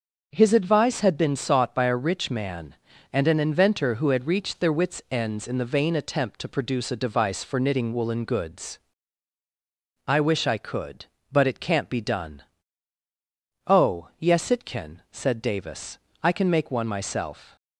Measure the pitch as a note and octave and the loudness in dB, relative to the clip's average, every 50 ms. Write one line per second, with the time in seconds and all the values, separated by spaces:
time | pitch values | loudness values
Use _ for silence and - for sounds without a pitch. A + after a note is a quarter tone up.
0 | _ _ _ _ _ _ - - A3 G3+ G#3+ A#3 F3+ F3+ G#3+ G#3+ A3+ B3+ A#3 - | _ _ _ _ _ _ 6 6 6 6 6 2 4 4 4 4 4 2 0 2
1 | G#3+ G3 D#3 C#3+ E3 D3 C#3+ C3 - - D3 C3 B2 - _ C3 B2+ B2 B2 B2 | 2 2 4 4 2 0 2 -2 0 2 4 4 4 2 _ 0 2 2 0 0
2 | C3 D#3+ F#3 - - - B2 A2 G#2 F#2+ F2+ E2+ D#2+ D2 - _ _ _ - - | 0 -2 -2 -2 -4 -4 -4 -4 -4 -6 -8 -8 -10 -14 -16 _ _ _ -20 -20
3 | _ _ - C#3 C#3 D#3 D#3 D#3 D3+ D#3 D3 D#3+ F#3+ G#3 G#3 - D3 B2+ A2+ G#2+ | _ _ -2 2 2 4 2 2 2 0 2 4 2 2 2 0 0 0 0 0
4 | D#3 C#3+ C3 B2+ B2 D3 F3+ G3+ G3 - - _ - E3 D3+ D3+ F3+ F3 - - | 2 2 2 0 0 0 -2 -2 -2 -6 -6 _ 0 0 2 2 0 -2 -4 -16
5 | _ _ C3+ A#2+ A2+ A2 G#2+ G#2+ - A#2+ B2+ B2+ B2 A#2+ C#3 C#3+ D3 E3 E3+ D3+ | _ _ -4 -2 -2 -2 -4 -6 -6 -4 -4 -4 -2 0 0 0 0 2 -2 -2
6 | - - - E3 C3 G#2+ _ _ - - - C#3+ A#2+ A2+ C3 B2+ A#2+ - B2+ G#2+ | -4 -4 -4 -4 -4 -4 _ _ -12 -6 -6 -6 -4 -2 -4 -4 -2 -4 -4 -4
7 | - A#2 G#2 B2 A2 G2 F#2+ - - - - B2+ C3 C#3 C#3 C3+ A#2 A2+ A#2 A#2+ | -4 -2 0 0 0 0 -2 -6 -8 -4 -2 0 0 2 0 0 -2 -2 -2 -2
8 | A#2 A2+ A2+ A#2 A#2 - B2+ G#2 E2+ D#2+ D#2+ - - - - _ _ _ _ _ | -2 -2 -2 -4 -2 -2 -2 -2 -2 -6 -10 -14 -14 -14 -16 _ _ _ _ _
9 | _ _ _ _ _ _ _ _ _ _ _ _ _ _ _ _ _ _ _ _ | _ _ _ _ _ _ _ _ _ _ _ _ _ _ _ _ _ _ _ _
10 | _ - C#3 D#3 D3 D3+ D#3+ - - C#3 - G#2+ - - - G#2+ E2 C#2+ C#2+ - | _ 0 0 2 2 2 0 0 0 -2 -2 -2 -4 -6 -6 -6 -6 -8 -12 -18
11 | - _ _ _ _ _ C#3 C#3+ C3+ C3+ - - - - F3 D3 G2 - C3 A#2+ | -20 _ _ _ _ _ 2 2 2 2 0 -4 -2 0 0 0 0 -2 -4 -4
12 | G#2+ - A2+ F#2+ E2 D#2 D2+ D2 - _ _ _ _ _ _ _ _ _ _ _ | -2 -2 -4 -4 -4 -10 -12 -18 -20 _ _ _ _ _ _ _ _ _ _ _
13 | _ _ _ _ _ _ _ _ _ _ _ _ _ - G3 F#3 D3 A2+ F2+ F2 | _ _ _ _ _ _ _ _ _ _ _ _ _ 4 4 6 6 4 0 -4
14 | - - _ _ D#3+ E3+ E3+ E3 - - B3 A#3+ _ - - A2+ E2 D2+ D#2+ - | -10 -16 _ _ 2 2 2 2 2 0 -2 -2 _ -10 -8 -8 -8 -8 -16 -18
15 | _ _ - - - C#3 A#2+ A2+ - A#2+ G#2 G2 - E2 D2+ - - - - _ | _ _ -18 -2 -2 -2 -2 0 -2 -2 -2 -2 -6 -8 -12 -12 -14 -14 -16 _
16 | _ _ _ _ - E3+ F3+ - G3 F3+ F3 D#3+ D3+ - C3+ A#2+ A2+ A2+ G#2 G2 | _ _ _ _ -2 -2 0 2 2 2 2 2 0 0 -4 -2 -2 -2 -4 -6
17 | G2 - - A2 F2 D2+ D#2 - - - _ _ _ _ _ | -6 -4 -4 -4 -4 -4 -10 -14 -20 -20 _ _ _ _ _